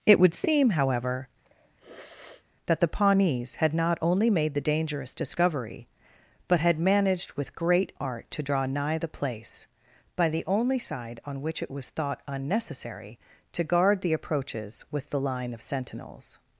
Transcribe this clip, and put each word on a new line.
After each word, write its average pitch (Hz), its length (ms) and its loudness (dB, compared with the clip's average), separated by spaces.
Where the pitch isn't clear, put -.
It 180 140 8
would 175 140 8
seem, 294 380 4
however, 131 580 0
that 165 140 2
the 165 80 4
Pawnees 190 680 2
had 156 160 2
not 165 280 0
only 190 280 2
made 156 260 2
the 143 60 0
dangerous 147 540 -2
discovery, 151 760 -2
but 170 120 4
had 165 180 2
managed 190 540 2
with - 220 -6
great 175 460 2
art 123 300 -6
to - 120 -4
draw 135 220 0
nigh 143 340 -2
the 156 100 -2
place, - 580 -6
by 165 120 2
the 160 180 -2
only 240 320 2
side 120 460 -6
on 139 180 -6
which 160 180 -4
it - 100 -6
was 135 200 -6
thought 143 360 -4
unnecessary 135 920 -4
to 170 100 -2
guard 185 380 4
the 165 120 0
approaches 127 760 -4
with 147 200 -4
the 143 100 0
line 127 320 -4
of 113 100 -10
sentinels. - 760 -8